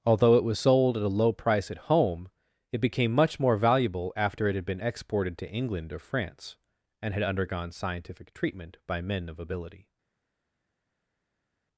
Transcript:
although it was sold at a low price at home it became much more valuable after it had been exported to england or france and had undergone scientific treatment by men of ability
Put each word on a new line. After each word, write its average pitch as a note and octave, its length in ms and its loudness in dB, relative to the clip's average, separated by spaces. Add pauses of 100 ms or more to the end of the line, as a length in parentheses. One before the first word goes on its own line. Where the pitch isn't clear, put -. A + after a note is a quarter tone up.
although A#2 320 6
it A#2+ 80 4
was A2 160 -2
sold C3 400 4
at G#2 60 -2
a G#2 60 0
low A2 240 2
price G#2+ 380 -2
at - 180 -12
home F#2 420 2 (400)
it A#2 100 -4
became A#2+ 320 0
much D3+ 260 2
more B2+ 180 4
valuable G#2+ 580 2
after G#2 320 -2
it G2 80 2
had F#2+ 100 -4
been F#2 160 -6
exported F#2+ 600 -4
to - 120 -10
england G2+ 420 -6
or E2+ 80 -10
france - 580 -8 (420)
and G#2+ 140 -4
had G#2 80 -2
undergone F#2 480 -2
scientific F2 640 -10
treatment F2+ 520 -8
by F2 160 -4
men F2+ 280 -4
of D#2 80 -14
ability E2+ 540 -10 (1900)